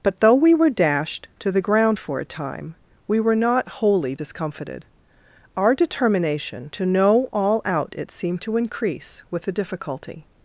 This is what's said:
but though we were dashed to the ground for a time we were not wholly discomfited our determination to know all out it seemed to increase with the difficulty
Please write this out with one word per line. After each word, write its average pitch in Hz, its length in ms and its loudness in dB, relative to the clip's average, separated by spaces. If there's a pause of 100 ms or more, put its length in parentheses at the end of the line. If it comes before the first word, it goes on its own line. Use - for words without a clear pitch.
but 196 160 0
though 220 140 8
we 311 200 6
were 320 160 4
dashed 156 580 0 (120)
to 196 120 -2
the 190 100 2
ground 214 380 2
for 135 220 -6
a 139 40 -6
time 143 520 -10 (300)
we 220 140 0
were 220 160 2
not 233 320 0
wholly 180 480 0
discomfited - 720 -8 (720)
our 202 180 4
determination 170 1000 0
to - 120 -6
know 196 480 4
all 208 320 0
out 160 320 -2
it 147 160 -8
seemed 175 300 -4
to 226 160 -2
increase 214 720 -4
with 170 140 -4
the 190 80 -4
difficulty 160 760 -8 (180)